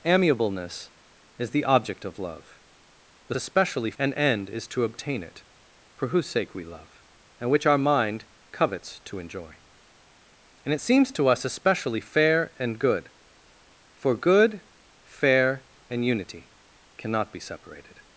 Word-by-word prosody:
Amiableness 115 - +1 0.5
is 120 -1 -5
the 150 0 +1
object 130 -4 +2
of - - -10
love, - - -11 0.7
the - - -5
especially 180 - 0
and 135 0 0
end 120 -10 +1
is 115 +2 -8
to 125 - -2
obtain 115 - -5
it, 80 - -17 0.5
for - - -4
whose - - +1
sake - - -3
we 90 -2 -9
love, 85 -1 -18 0.4
and 120 +1 -3
which 150 +2 +3
our 145 -1 +6
mind 120 -7 +1 0.3
covets - - -2
to 100 - -10
enjoy. 85 -2 -12 1.1
And 150 +3 0
it 150 - -3
seems 265 +2 +4
to 140 - +1
us 125 +1 +3
especially 150 - 0
fair 160 +1 +3
and 120 -4 -4
good; - - 0 0.8
for 130 -2 0
good, 205 - +5 0.4
fair, 130 -1 +3 0.2
and 120 -1 -3
unity, 115 -7 -3 0.5
cannot 110 -1 -3
be - - -12
separated. - - -15
130 Hz, 140 wpm, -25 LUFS, 110-150 Hz, 1.1 s, our